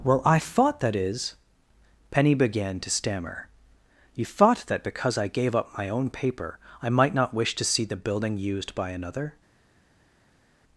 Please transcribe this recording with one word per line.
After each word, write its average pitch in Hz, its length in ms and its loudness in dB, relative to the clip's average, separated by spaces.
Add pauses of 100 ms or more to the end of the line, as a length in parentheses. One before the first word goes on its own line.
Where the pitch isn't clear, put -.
"Well, 131 220 4
I 160 140 6
thought 277 400 2
that 110 160 0
is" 98 400 -4 (720)
Penny 143 240 4
began 104 460 0
to - 100 -12
stammer. - 600 -6 (680)
"You 117 100 -4
thought - 420 4
that - 160 -4
because - 340 -2
I 107 100 -2
gave 123 280 -2
up - 220 -2
my 101 120 -6
own 123 200 -2
paper 120 500 -6 (220)
I 120 80 -4
might 127 240 4
not 131 200 0
wish 110 220 -2
to - 80 -4
see - 220 0
the 104 100 -6
building 104 420 -2
used 98 360 -4
by 92 160 -6
another?" 92 460 -6 (1400)